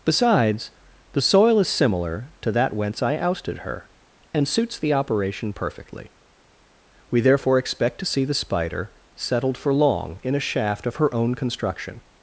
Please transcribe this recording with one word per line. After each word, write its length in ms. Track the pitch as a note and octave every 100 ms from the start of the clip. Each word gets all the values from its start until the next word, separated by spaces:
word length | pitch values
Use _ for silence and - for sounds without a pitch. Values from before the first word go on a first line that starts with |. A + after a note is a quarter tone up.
Besides, 640 | - D3+ A#3+ F#3 A2+ G#2+ - _ - - _
the 80 | C#3+
soil 380 | - G3 A3+ A3
is 80 | F#3
similar 680 | - C3+ F2+ E2+ F2 C3 -
to 100 | A#2+
that 220 | G#2+ C3
whence 300 | G#2+ G#2 G#2+
I 140 | B2 D3+
ousted 420 | F3 F#3 - F2
her 300 | - G2+ - _ _ _ _
and 140 | D3+ C#3+
suits 320 | - A#3 -
the 140 | D3+
operation 600 | C#3 C3+ G#2+ G2 - G#2+
perfectly. 580 | - F2 - - - - _ _ _ _ _ _ _ _ _ _
We 120 | A#2+
therefore 360 | A#2+ C#3 C3 C3
expect 420 | C3 - D3 -
to 60 |
see 200 | F#3 C#3
the 80 | C3+
Spider 600 | C#3+ - F2+ E2 E2 G2+ - _
settled 420 | - - B2 C3 B2
for 160 | D3
long 480 | C#3 D3 F2+ E2 F2
in 120 | B2+
a 40 | C#3+
shaft 480 | - C#3 G#2+ G#2 B2
of 100 | -
her 160 | D3+
own 220 | A#2 A#2
construction. 680 | B2 B2+ - G2 - - A#2 _ _